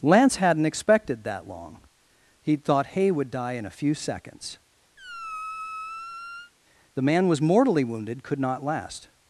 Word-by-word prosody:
Lance 225 - +7
hadn't 170 -4 +3
expected 155 - +2
that - - -7
long. - - -15 0.6
He'd 150 -2 -1
thought 140 -2 +2
Hay 195 +1 +2
would 140 -7 -2
die 125 0 -5
in 115 -5 -7
a 95 - -16
few 145 0 0
seconds. 150 - -9 2.4
The 135 - -3
man 165 +7 +4
was 160 -4 +2
mortally 175 - +5
wounded; 115 +2 -8
could 145 - -5
not 130 0 -2
last. 155 +2 -6
145 Hz, 140 wpm, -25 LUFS, 130-175 Hz, 2.4 s, Lance